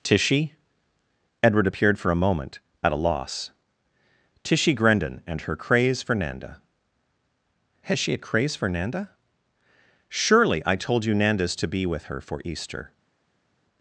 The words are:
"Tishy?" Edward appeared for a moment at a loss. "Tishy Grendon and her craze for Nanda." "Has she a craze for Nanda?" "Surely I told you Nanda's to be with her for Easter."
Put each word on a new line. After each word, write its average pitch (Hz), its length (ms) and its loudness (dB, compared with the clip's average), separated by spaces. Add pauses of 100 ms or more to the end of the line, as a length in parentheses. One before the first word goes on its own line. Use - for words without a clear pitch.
"Tishy?" 139 520 2 (880)
Edward 104 240 4
appeared 101 340 2
for 92 100 -2
a 85 120 2
moment 87 380 -2 (220)
at 80 120 2
a 76 80 -2
loss. 76 500 -4 (920)
"Tishy 160 300 2
Grendon 104 520 2
and 80 160 -6
her 82 140 -4
craze 123 460 0
for 123 140 -2
Nanda." 65 460 -8 (1200)
"Has - 180 -4
she - 140 -2
a - 40 -4
craze 131 380 -2
for 101 140 -2
Nanda?" 104 400 -4 (1000)
"Surely 180 580 2
I 95 100 2
told 113 300 0
you 110 80 2
Nanda's 104 440 2
to 90 100 -2
be 95 180 -2
with 80 200 -4
her 67 160 -8
for - 220 -10
Easter." - 480 -10 (880)